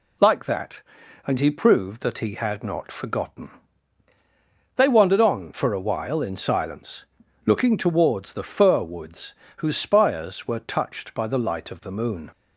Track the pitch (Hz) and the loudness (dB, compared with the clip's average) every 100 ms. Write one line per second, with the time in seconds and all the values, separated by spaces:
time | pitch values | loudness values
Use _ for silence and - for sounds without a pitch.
0 | _ _ 208 170 - 104 - - _ - | _ _ 4 4 -2 -6 -6 -16 _ -20
1 | - - - 131 147 147 226 147 95 110 | -20 -12 -4 0 0 4 4 4 2 -6
2 | 123 - 110 98 110 104 107 80 - - | -6 -4 -6 -4 -6 -4 -6 -8 -8 -12
3 | 120 110 - - 76 - _ _ _ _ | -6 -4 -6 -10 -18 -20 _ _ _ _
4 | _ _ _ _ _ _ _ - 277 233 | _ _ _ _ _ _ _ 2 6 6
5 | 190 196 220 117 82 - 131 98 98 82 | 6 6 4 2 -8 -4 -2 -2 -2 -4
6 | 82 156 110 95 - 95 80 73 - - | -4 -4 -4 -4 0 0 -2 -8 -16 -20
7 | _ _ _ _ - - 247 214 180 160 | _ _ _ _ 0 2 2 2 2 4
8 | 160 104 - - - - 196 147 85 85 | 2 2 -8 -12 -12 4 4 4 -2 -8
9 | 80 - - _ - - 156 - - 208 | -12 -14 -16 _ -20 -6 -4 -4 2 4
10 | 185 85 85 - - 113 - - - - | 4 0 -8 -10 -6 -6 -4 -4 -4 -8
11 | - - 110 127 110 82 - 90 95 98 | -10 -6 -2 -2 -2 -4 -8 -14 -10 -6
12 | 117 92 76 _ _ | -4 -6 -10 _ _